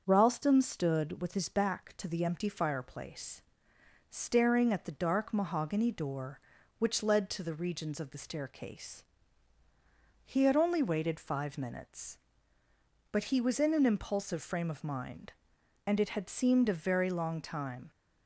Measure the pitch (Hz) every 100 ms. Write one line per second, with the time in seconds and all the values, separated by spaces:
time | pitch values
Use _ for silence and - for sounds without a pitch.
0 | - 190 226 - 285 269 254 - 170 160
1 | 151 165 175 196 - - 202 - - -
2 | 170 165 170 175 208 - 160 135 127 127
3 | 131 - - - _ _ _ _ - _
4 | _ - - 240 240 240 240 196 - 147
5 | 170 190 214 208 175 165 151 208 233 -
6 | 143 135 131 143 _ _ _ _ 220 -
7 | 214 208 196 - 170 151 175 165 156 147
8 | 139 143 - 160 139 - 117 - - -
9 | _ _ _ _ _ _ _ _ _ _
10 | _ _ - 269 269 277 339 349 220 160
11 | 160 156 - 143 143 143 123 131 - -
12 | - - _ _ _ _ _ _ _ _
13 | _ 208 - 262 240 254 302 311 262 202
14 | - 202 - 165 - 175 170 147 151 135
15 | 135 - - - _ _ _ _ - 208
16 | 208 214 185 - 254 254 233 175 185 185
17 | 185 175 165 165 - 156 135 123 160 _
18 | _ _